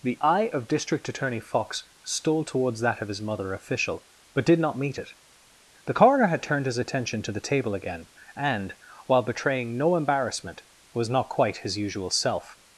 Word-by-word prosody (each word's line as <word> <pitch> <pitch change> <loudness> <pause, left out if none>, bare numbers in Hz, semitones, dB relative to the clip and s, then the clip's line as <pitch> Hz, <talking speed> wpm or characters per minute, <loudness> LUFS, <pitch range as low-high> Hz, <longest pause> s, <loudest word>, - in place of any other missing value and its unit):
The 125 -1 -1
eye 205 +9 +4
of 135 -6 -3
District 155 +1 -1
Attorney 130 -4 -3
Fox 110 - -3 0.2
stole 155 -1 0
towards 130 -5 -1
that 120 -1 +1
of 110 - -4
his 105 0 -6
mother 105 -3 -4
official, 95 -2 -3 0.3
but - - 0
did 170 0 +7
not 155 -5 0
meet 140 0 -3
it. - - -10 0.7
The - - 0
coroner 260 -5 +8
had 160 -4 -1
turned 145 -2 0
his 125 -2 -1
attention 125 -3 -2
to - - -5
the 105 -1 -6
table 130 -5 0
again, 85 -4 -7 0.3
and, 120 -10 -2 0.3
while 130 -1 +5
betraying 120 -1 -1
no 165 +6 +4
embarrassment, 145 -5 -1 0.3
was 115 -1 -1
not 130 -1 +1
quite - - +1
his 100 0 -4
usual 100 -3 -4
self. - - 0
125 Hz, 185 wpm, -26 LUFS, 110-145 Hz, 0.7 s, coroner